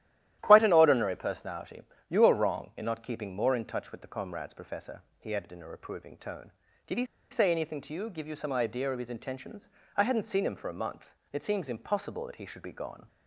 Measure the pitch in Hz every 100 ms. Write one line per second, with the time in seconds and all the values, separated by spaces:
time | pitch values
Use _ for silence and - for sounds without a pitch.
0 | _ _ _ _ - 214 220 165 156 127
1 | 104 92 107 95 98 85 - - - -
2 | _ 180 220 113 104 92 - - 107 113
3 | - 120 101 92 123 123 113 110 - 92
4 | - 104 95 87 73 - 87 85 - 90
5 | _ _ 110 104 92 90 82 82 - 92
6 | 82 - - 82 57 _ _ _ - 196
7 | 247 _ _ - 196 170 156 151 - 160
8 | 220 165 151 147 143 127 117 117 135 127
9 | 120 117 - 131 175 202 - _ _ -
10 | 214 233 - 196 170 98 92 87 107 -
11 | - _ _ - - 208 135 113 - 202
12 | - 95 65 - 95 92 90 - 67 -
13 | - _